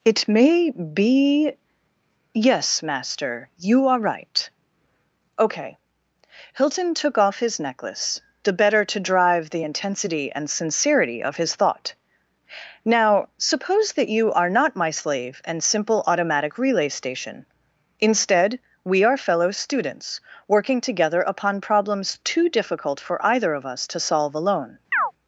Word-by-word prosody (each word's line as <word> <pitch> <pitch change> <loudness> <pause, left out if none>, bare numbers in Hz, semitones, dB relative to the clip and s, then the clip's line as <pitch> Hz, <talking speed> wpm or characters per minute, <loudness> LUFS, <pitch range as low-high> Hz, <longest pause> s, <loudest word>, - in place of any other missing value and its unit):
"It 225 -2 +3
may 300 +10 +5
be... 265 - +2 0.8
Yes, 240 +3 +3
Master, 130 -5 -5
you 235 +9 +3
are 255 -1 +3
right." 205 - -2 0.9
"Okay." - - -1 0.8
Hilton 320 +5 0
took 295 -6 0
off 200 -1 +3
his 235 -6 -2
necklace, 135 -4 -5 0.2
the 200 - +1
better 210 +2 +4
to 210 - -4
drive 180 -4 +2
the 170 -2 -4
intensity 160 -1 -4
and 145 +1 -7
sincerity 165 - +1
of 140 - -4
his 165 -1 -1
thought. - - -1 0.9
"Now, 220 -3 +3
suppose 390 +6 +1
that 275 -5 -1
you 220 0 +1
are 175 0 +2
not 295 - +3
my 170 -4 -1
slave 135 -4 -5
and 165 -1 -6
simple 210 +5 +2
automatic 150 -3 0
relay 255 - +1
station. 130 -2 -8 0.6
Instead, 210 0 +3 0.3
we 190 +2 +3
are 255 +5 +4
fellow 175 -4 +1
students, 250 +3 -5 0.3
working 210 +5 +2
together 180 -8 0
upon 200 +1 -2
problems 205 -2 -1
too 340 +1 +2
difficult 170 - -3
for 175 - -5
either 225 -4 +2
of 140 -2 -6
us 130 0 -5
to 170 - -7
solve 150 -3 0
alone. 160 - -2
200 Hz, 135 wpm, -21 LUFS, 160-235 Hz, 0.9 s, may